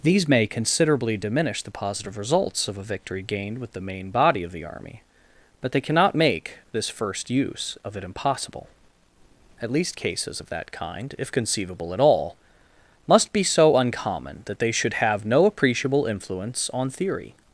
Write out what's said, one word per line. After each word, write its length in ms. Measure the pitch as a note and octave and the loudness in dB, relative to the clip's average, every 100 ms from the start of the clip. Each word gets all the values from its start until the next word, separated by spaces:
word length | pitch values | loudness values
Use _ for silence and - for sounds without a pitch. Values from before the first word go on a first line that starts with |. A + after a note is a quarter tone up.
These 240 | D#3 G3 D#3 | 4 4 6
may 200 | B2+ G#2+ | 4 4
considerably 680 | - A2 - D#3 C#3 A#2 | 0 -2 2 4 4 0
diminish 460 | G#2+ G#2+ B2+ D3 G2 | -2 -2 0 0 -4
the 100 | - | -10
positive 460 | - G2+ G#2 G2+ G2+ | -6 -6 -6 -8 -10
results 500 | G#2+ F3 - - - | 0 0 0 -4 -4
of 100 | G2+ | -6
a 60 | |
victory 400 | G#2 G2 - F#2+ | -6 -8 -6 -8
gained 360 | F#2+ G2+ G2+ A#2+ | -4 -4 -4 -8
with 140 | A#2+ | -10
the 80 | F#2+ | -10
main 280 | F#2+ F#2+ F#2+ | -8 -8 -4
body 340 | B2 D#3 A#2+ | 2 4 2
of 80 | F2 | -4
the 140 | F2 | -8
Army, 340 | D2+ - G1+ - _ _ _ _ _ _ | -10 -12 -14 -18 _ _ _ _ _ _
but 120 | C3 | -2
they 80 | C#3+ | -2
cannot 340 | - D#3 F#3 | 2 4 4
make 380 | D3+ D#3+ E2+ - - _ | 4 2 2 -6 -18 _
this 160 | A2 - | -6 -6
first 400 | - G#2 - - | -4 -4 -4 -2
use 480 | B2+ B2 - - - | 0 0 -4 -10 -10
of 100 | - | -10
it 80 | G#2 | -10
impossible; 680 | F#2 - C#3 C3 - - - _ _ _ _ _ - _ _ - | -10 -2 0 0 -4 -12 -16 _ _ _ _ _ -20 _ _ -10
at 100 | A#2 | -2
least 240 | C#3+ F3+ | 0 -2
cases 460 | - G#2 E2+ - - | -2 -4 -4 -6 -8
of 80 | F#2+ | -8
that 240 | E2+ - | -8 -8
kind, 440 | - E2+ F2+ C3+ - | -10 -8 -8 -10 -8
if 140 | - | -2
conceivable 600 | - A2+ - F#2 F2 E2+ | -2 0 -2 -4 -6 -6
at 60 | F#2+ | 4
all, 380 | D3 F#2+ D2+ - _ _ _ _ _ _ - | 6 6 0 -8 _ _ _ _ _ _ 4
must 260 | G#3 - | 4 4
be 100 | G#3 | 0
so 320 | F#3 - D#3 C#3 | 2 6 6 6
uncommon 680 | B2 - A2+ E2+ B1+ - - | 2 -2 -4 -4 -8 -12 -10
that 140 | G2+ | -2
they 120 | A#2 | 0
should 220 | A2 A#2+ | 0 -2
have 320 | - A2+ G#2 G#2+ | 2 2 2 4
no 180 | C3 | 6
appreciable 640 | G3+ - C3 B2 C3 C#3 A#2 | 6 4 2 2 0 0 0
influence 640 | G2+ - F#2 G#2 B2 - | -4 -4 -6 -4 -4 -4
on 180 | B2 C3 | -4 -4
theory. 460 | - F#3+ A2+ G#1+ - _ | -2 -4 -4 -8 -20 _